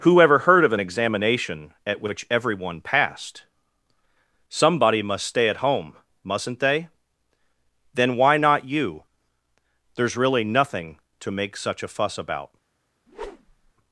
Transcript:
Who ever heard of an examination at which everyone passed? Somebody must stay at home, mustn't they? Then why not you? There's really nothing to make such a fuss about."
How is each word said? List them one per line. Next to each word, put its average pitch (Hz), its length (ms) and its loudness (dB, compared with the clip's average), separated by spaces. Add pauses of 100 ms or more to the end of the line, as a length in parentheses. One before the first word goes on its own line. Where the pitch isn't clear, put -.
Who 175 180 6
ever 147 200 8
heard 175 260 6
of 113 80 2
an 104 80 -2
examination 101 920 -2 (120)
at 104 140 -4
which 104 320 -8
everyone 98 480 -4
passed? - 640 -4 (1040)
Somebody 123 540 2
must 101 260 -6
stay 117 220 0
at 101 80 -4
home, 117 380 -4 (280)
mustn't 104 380 -6
they? 147 260 -2 (1040)
Then 123 220 0
why 139 220 4
not 147 260 2
you? 127 400 -6 (960)
There's 120 180 0
really 127 300 0
nothing 104 540 -2 (200)
to 113 120 -8
make 101 260 -6
such - 260 -6
a - 60 -10
fuss - 280 -4
about." 73 340 -10 (1400)